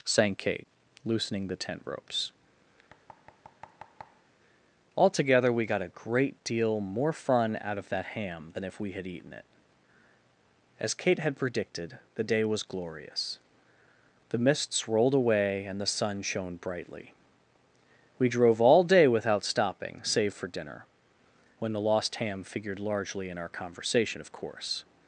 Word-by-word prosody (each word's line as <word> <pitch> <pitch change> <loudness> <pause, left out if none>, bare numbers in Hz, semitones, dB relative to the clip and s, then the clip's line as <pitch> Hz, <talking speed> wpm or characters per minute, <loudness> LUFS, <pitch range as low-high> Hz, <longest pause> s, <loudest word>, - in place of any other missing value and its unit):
sang 100 -2 +4
Kate, - - -4 0.4
loosening 105 -3 -2
the 95 - -5
tent - - -7
ropes. - - -4 2.7
Altogether, 135 -9 +5
we 115 -1 +1
got 105 -2 -1
a 90 - -8
great 125 +5 0
deal 115 -2 0
more 115 +11 -1
fun 120 -7 +1
out 105 0 -4
of 100 -1 -9
that 95 - -3
ham 85 -8 -7
than 95 - -7
if 95 - -9
we 100 -3 -6
had 95 0 -8
eaten 90 -3 -12
it. - - -16 1.3
As 110 0 0
Kate 180 0 +2
had 155 -5 -2
predicted, 120 - -4 0.2
the - - -2
day 110 -1 +2
was 110 -1 0
glorious. 85 -5 -6 0.9
The - - 0
mists 140 +3 +2
rolled 110 +4 +4
away 100 -7 +3
and 95 +1 -7
the 100 - -5
sun 100 -1 0
shone 95 -3 -4
brightly. 90 0 -10 1.0
We 125 - +3
drove 120 -2 +5
all 150 +10 +10
day 185 -3 +8
without 110 -4 +2
stopping, - - -1
save 100 -2 +2
for - - -8
dinner - - -11 0.7
when 115 -1 -3
the 105 - -3
lost 110 0 +2
ham 100 -5 -4
figured 100 -2 -7
largely 100 -2 -4
in 90 - -10
our 85 0 -7
conversation 85 0 -1
of - - -16
course. - - -6
105 Hz, 145 wpm, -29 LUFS, 95-120 Hz, 2.7 s, all